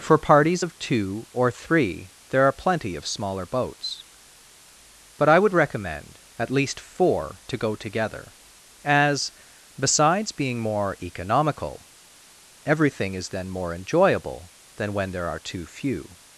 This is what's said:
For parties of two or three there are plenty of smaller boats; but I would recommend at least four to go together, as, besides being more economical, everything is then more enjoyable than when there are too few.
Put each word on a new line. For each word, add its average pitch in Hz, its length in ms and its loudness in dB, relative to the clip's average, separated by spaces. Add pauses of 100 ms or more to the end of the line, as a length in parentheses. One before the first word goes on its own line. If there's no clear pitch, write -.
For 156 160 4
parties 160 460 4
of 175 180 -6
two 107 540 -4
or 123 180 2
three 95 640 -2 (160)
there 135 160 4
are - 180 2
plenty 156 320 0
of 76 100 -10
smaller 95 400 -6
boats; 110 600 -6 (1120)
but 147 120 4
I 165 120 8
would 208 120 2
recommend 104 680 -2 (180)
at 117 120 -4
least 135 280 0
four 101 680 0
to 123 80 -4
go 107 180 -2
together, 110 580 -6 (520)
as, 143 480 2 (440)
besides 156 540 2
being 123 300 -4
more 104 420 0
economical, 95 840 -2 (800)
everything 135 500 0
is 92 160 -8
then 95 180 -8
more 90 260 -4
enjoyable 92 760 0 (240)
than 104 160 -4
when 95 180 -2
there 90 160 -4
are 78 140 -6
too 87 260 -10
few. 110 500 -8 (220)